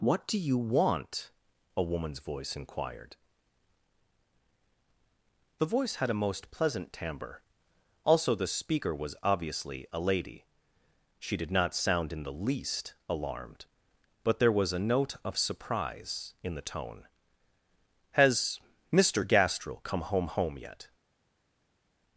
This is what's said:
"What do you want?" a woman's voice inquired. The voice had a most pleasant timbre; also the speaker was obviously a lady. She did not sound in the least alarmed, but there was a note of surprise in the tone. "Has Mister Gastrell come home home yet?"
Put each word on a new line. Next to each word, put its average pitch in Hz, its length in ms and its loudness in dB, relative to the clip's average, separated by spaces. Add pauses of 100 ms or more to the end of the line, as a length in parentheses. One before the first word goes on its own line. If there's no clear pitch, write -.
"What 127 240 2
do 214 140 -2
you 143 180 2
want?" 117 720 2 (480)
a 92 60 2
woman's 82 340 -2
voice 67 380 -8
inquired. 64 640 -8 (2500)
The 156 80 2
voice 240 300 0
had 127 120 0
a 107 140 0
most 101 260 -2
pleasant 123 420 -2
timbre; 71 520 -8 (600)
also 156 300 4
the 92 140 0
speaker 104 480 -2
was 73 260 -6
obviously 76 720 -2
a 85 60 -2
lady. 87 480 -2 (720)
She - 180 -4
did 80 140 -4
not 92 240 2
sound 85 360 2
in 78 120 -6
the 69 100 -6
least 104 600 -4 (120)
alarmed, 65 600 -6 (560)
but 113 160 2
there 120 120 6
was 98 220 2
a 87 60 -2
note 120 440 0
of 101 140 -4
surprise - 1040 -4
in 87 140 -4
the 71 100 -8
tone. 57 420 -8 (1040)
"Has - 460 4 (320)
Mister 165 320 4
Gastrell 92 600 2
come 90 180 -2
home 90 280 0
home 78 280 -2
yet?" - 320 -14 (1300)